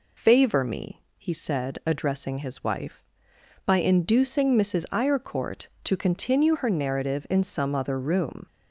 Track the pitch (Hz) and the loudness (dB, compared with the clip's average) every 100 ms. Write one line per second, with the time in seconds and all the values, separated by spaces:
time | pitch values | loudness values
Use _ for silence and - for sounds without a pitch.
0 | _ _ - 254 262 143 127 78 50 - | _ _ 4 6 6 2 0 -4 -8 -14
1 | _ _ - 160 - 135 127 143 - 151 | _ _ -8 -6 -2 -2 -4 -4 -4 0
2 | 147 135 - 135 147 - 113 - 147 - | -2 -2 -6 -6 -6 -4 -4 -4 -6 -12
3 | _ _ _ _ _ _ - 190 - 185 | _ _ _ _ _ _ 0 2 4 2
4 | 175 233 262 - 269 240 208 175 - 202 | 4 2 2 0 2 2 2 -2 -4 -2
5 | 269 277 - 131 - - - _ - 185 | 0 -2 -2 -6 -6 -8 -12 _ -4 0
6 | 180 175 - 269 311 311 240 170 139 135 | 0 -2 0 2 4 2 0 0 0 -2
7 | 135 143 - 190 185 - 139 143 135 135 | -2 -4 0 0 0 -2 -2 -2 -2 -2
8 | 131 185 156 50 - _ _ | 0 0 -2 -6 -16 _ _